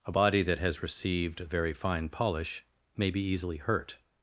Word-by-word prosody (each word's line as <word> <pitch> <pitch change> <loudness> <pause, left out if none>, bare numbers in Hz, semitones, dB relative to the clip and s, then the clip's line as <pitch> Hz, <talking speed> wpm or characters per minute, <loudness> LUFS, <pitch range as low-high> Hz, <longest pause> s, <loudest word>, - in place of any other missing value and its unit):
A - - -5
body 100 0 +6
that 90 -1 +2
has 85 -5 -1
received 85 -2 -2
very 85 -1 -1
fine 80 0 -2
polish 80 0 -2 0.3
may 100 -3 +2
be 100 - -1
easily 90 -4 -2
hurt. 75 - -1
90 Hz, 170 wpm, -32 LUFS, 80-95 Hz, 0.3 s, body